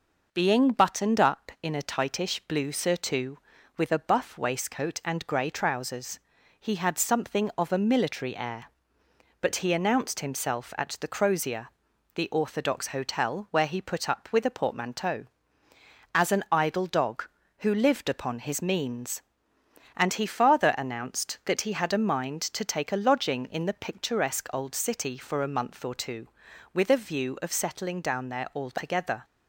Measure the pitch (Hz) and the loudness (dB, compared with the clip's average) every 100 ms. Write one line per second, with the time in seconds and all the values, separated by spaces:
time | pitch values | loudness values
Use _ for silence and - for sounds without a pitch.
0 | _ _ _ 180 185 220 269 220 185 - | _ _ _ 0 4 6 6 6 4 4
1 | 208 220 143 - - - 160 147 - - | 2 6 6 4 -10 -8 -4 -4 -2 -2
2 | 135 - 185 - - 151 139 147 175 175 | -2 -2 -4 -4 -2 -2 -2 -2 0 0
3 | - 135 131 143 _ - - - 160 160 | 0 -2 -4 -10 _ -20 -16 -2 2 2
4 | - 226 - - 123 131 - - 156 - | 4 2 2 -4 -2 -2 -4 -4 -4 -2
5 | 170 165 - 139 139 - 175 127 127 123 | -4 -4 0 0 0 0 0 0 -4 -8
6 | 127 - _ _ _ _ - 190 180 170 | -10 -14 _ _ _ _ -4 2 0 0
7 | - 233 - 208 208 - 170 185 208 262 | 2 2 2 0 0 0 0 2 4 4
8 | 170 - 127 - 120 117 - _ _ _ | 2 -2 -6 -6 -8 -8 -14 _ _ _
9 | _ _ _ _ 165 - 185 170 190 254 | _ _ _ _ -2 0 2 2 4 2
10 | - - 143 135 143 120 - - 143 - | 0 -6 -6 -4 -2 -2 -4 -6 -6 -6
11 | 151 - 202 180 135 113 123 _ _ _ | -8 2 2 4 -2 -6 -10 _ _ _
12 | _ - 170 156 151 - 143 127 - 135 | _ -6 0 0 0 -2 -2 -2 -4 -4
13 | 135 - 120 160 208 160 156 185 - - | -4 0 0 -2 0 0 2 -2 -4 -4
14 | - 135 - 226 240 - 135 - 120 - | -2 -4 2 2 2 0 -2 -2 -8 -4
15 | 180 135 - _ _ _ _ - - - | -2 -4 -8 _ _ _ _ -20 -20 -20
16 | _ 165 175 196 - 160 156 180 185 170 | _ 2 4 2 2 2 2 0 0 2
17 | 123 120 - _ _ _ 214 208 262 277 | 2 -2 -12 _ _ _ 0 4 4 4
18 | - - 127 120 147 143 175 190 131 120 | -2 -2 -4 -4 -4 -2 0 0 -2 -6
19 | 123 - _ _ _ _ _ _ - - | -8 -10 _ _ _ _ _ _ -18 0
20 | 180 196 214 - 247 302 160 - 135 120 | 0 2 -4 4 6 8 6 2 -4 -6
21 | 123 - - - - 180 214 180 175 202 | -6 -6 -8 -6 -2 -2 -2 -2 0 2
22 | 214 139 131 151 - - 214 156 147 196 | 2 0 -2 -6 -6 -4 -4 -4 -2 2
23 | 214 269 - 127 127 160 175 - - - | 4 4 2 -2 -4 -2 -4 -4 -10 -8
24 | - 226 139 - - 135 135 - - 226 | -4 0 0 -2 -6 -6 -6 -4 -4 -4
25 | 135 127 - 147 143 135 120 - 127 123 | -6 -8 -4 -2 0 -2 -4 -6 -8 -6
26 | - 113 113 _ - - - 170 190 269 | -8 -8 -12 _ -20 -20 -6 -2 4 2
27 | 214 147 127 135 - - 175 - 180 180 | 2 -2 -2 -4 -4 -2 -4 -4 -6 -4
28 | 165 127 127 123 131 143 131 - 151 180 | -4 -4 -4 -6 -6 -6 -6 -8 -4 -4
29 | 175 117 - _ | -2 -6 -8 _